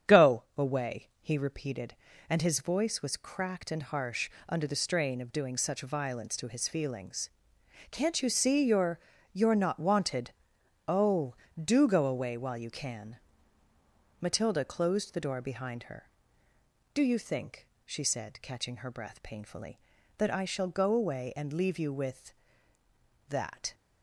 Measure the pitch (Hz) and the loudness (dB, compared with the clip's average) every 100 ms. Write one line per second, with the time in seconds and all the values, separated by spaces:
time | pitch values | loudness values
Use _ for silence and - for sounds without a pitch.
0 | - 202 147 113 _ - 139 131 120 - | 10 12 12 6 _ -2 0 0 -2 -6
1 | - _ - 151 139 - 139 127 117 - | -12 _ -4 -2 -2 -4 -6 -6 -8 -12
2 | - - - 160 170 151 - 180 220 - | -20 -20 -2 0 2 0 0 0 0 -2
3 | 139 - - - 185 185 - 160 139 147 | -6 -8 -10 -6 -6 -6 -6 -8 -4 -4
4 | 127 113 - - - 165 147 143 - 175 | -4 -4 -6 -8 -6 -4 -2 -2 0 0
5 | 143 123 123 151 131 127 - 135 131 147 | 0 -2 -6 -4 -4 -2 -4 -4 -6 -4
6 | 139 123 104 - 120 123 - 160 147 110 | -4 -4 -6 -8 -8 -6 -4 -2 -4 -6
7 | 92 - - _ _ _ _ - - - | -8 -10 -10 _ _ _ _ -20 -16 -2
8 | 311 - 247 - 254 285 262 208 175 170 | -2 0 0 2 2 4 4 4 2 -2
9 | - - _ 185 226 214 185 - 165 208 | -14 -20 _ 0 4 4 2 0 2 2
10 | - 127 120 _ _ _ _ _ - 185 | 2 -4 -6 _ _ _ _ _ 0 4
11 | 208 190 131 - - - 156 247 285 185 | 4 4 0 -6 -16 -10 4 6 8 6
12 | 135 127 123 120 127 117 117 - 139 113 | 4 0 -4 -4 -6 -6 -8 -8 -8 -8
13 | 107 117 _ _ _ _ _ _ _ _ | -12 -16 _ _ _ _ _ _ _ _
14 | _ _ 175 - 226 165 131 - 170 202 | _ _ -2 0 2 0 -2 -2 0 0
15 | - 175 147 131 127 117 127 120 - - | -4 -6 -4 -6 -8 -8 -8 -10 -12 -16
16 | - _ _ _ _ _ _ _ _ - | -18 _ _ _ _ _ _ _ _ 0
17 | 269 233 - 135 101 - _ _ - - | 2 2 -2 -6 -6 -16 _ _ -12 -4
18 | 139 120 107 - - 123 - 120 123 120 | -4 -4 -8 -14 -12 -8 -8 -8 -10 -10
19 | 107 - - 107 107 - 110 - _ _ | -12 -12 -12 -12 -12 -12 -14 -16 _ _
20 | _ - 214 190 190 - 185 165 190 233 | _ -2 -2 0 -4 -4 -4 2 2 2
21 | 196 131 123 - 147 156 185 165 151 139 | 0 -2 -6 -6 -4 0 0 0 -4 -2
22 | 131 - - _ _ _ _ _ _ _ | -4 -6 -20 _ _ _ _ _ _ _
23 | _ _ _ 139 95 - - - _ _ | _ _ _ -4 -4 -8 -12 -12 _ _